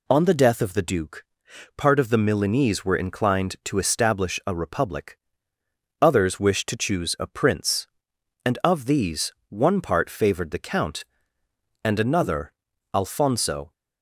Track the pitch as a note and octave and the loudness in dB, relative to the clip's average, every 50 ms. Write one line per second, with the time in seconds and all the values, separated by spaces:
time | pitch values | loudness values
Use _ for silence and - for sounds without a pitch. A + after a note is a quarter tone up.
0 | _ _ B2+ D3 F3 F3 F3+ C3+ C3+ A#2+ A#2 - B2 G2 - G#2 F2 - F#2+ E2+ | _ _ 2 4 4 4 4 6 4 4 4 2 -4 -2 -2 -4 -2 -2 -4 -4
1 | D#2 - - - _ _ _ _ _ _ - - - _ _ - - C#3+ C#3 C#3 | -4 -6 -12 -20 _ _ _ _ _ _ -20 -20 -20 _ _ 0 2 2 4 4
2 | C3 G#2+ A#2+ A2 G#2 G#2+ G#2+ G#2 G2+ G2 G#2+ C3+ C#3+ A2+ F#2 - - F#2+ F#2 - | 2 2 2 2 2 2 2 2 2 2 2 2 2 2 0 -2 0 0 0 0
3 | F2+ F#2 - - A2 G2+ F#2+ F#2+ F#2+ F#2 - _ _ - - G2 F2 - - - | 0 -6 -4 0 0 2 2 2 0 -4 -6 _ _ -4 -2 -2 0 0 0 2
4 | A#2 A2 G#2+ F#2+ F#2+ F2 - - _ - F#2 E2 E2 - - - - F#2+ D#2+ C#2+ | 2 0 2 0 -2 -4 -4 -6 _ -6 -4 -4 -6 -6 -4 -4 -4 -4 -4 -10
5 | - - - _ _ _ _ _ _ _ _ _ _ _ _ _ _ _ _ _ | -10 -12 -20 _ _ _ _ _ _ _ _ _ _ _ _ _ _ _ _ _
6 | D3 E3 C#3+ A2 F#2+ F#2 - - G2+ G2+ G2 - - - - - - - G2+ F2 | 4 6 6 6 4 2 0 2 2 2 2 2 -4 -6 -6 -6 -4 -4 -2 -4
7 | E2+ E2 - - - - _ - - C3+ F#2+ - - - - - - _ _ _ | -2 -6 -4 -6 -6 -10 _ 0 0 0 0 0 -4 -4 -4 -4 -6 _ _ _
8 | _ _ _ _ _ _ _ _ _ B2 B2 - - E3 F#3 D3+ A#2 A#2 D3 D3 | _ _ _ _ _ _ _ _ _ -4 -2 0 0 0 0 0 0 -2 0 0
9 | G#2 F2 D#2 D2+ - - _ _ _ _ G#2 G2+ B2+ E3 G3+ F#3+ - - F#2 E2+ | 0 -2 -4 -6 -8 -8 _ _ _ _ -4 0 2 2 2 0 -2 0 0 0
10 | - - - - A2 G#2 F#2+ E2+ F2+ D2+ D#2+ D#2+ - - - F#3+ B2 D#2 - - | 0 0 -2 0 0 0 0 0 -6 -8 -8 -10 -8 -4 -4 -4 -4 -4 -6 -10
11 | - _ _ _ _ _ _ _ _ _ _ _ _ _ _ _ - A2 G#2 G#2 | -16 _ _ _ _ _ _ _ _ _ _ _ _ _ _ _ -2 0 0 0
12 | A2 A#2+ D3+ F3 - F#2+ D#2+ D2 D2 - _ _ _ _ _ _ _ _ - G2 | 0 0 0 0 0 0 -4 -6 -6 -10 _ _ _ _ _ _ _ _ -4 -4
13 | F#2+ - - - D3 C#3 B2 A2 - - D2+ C#2+ D2 - _ _ _ _ _ _ | -4 -4 -2 0 0 0 0 -2 -2 -4 -4 -6 -10 -14 _ _ _ _ _ _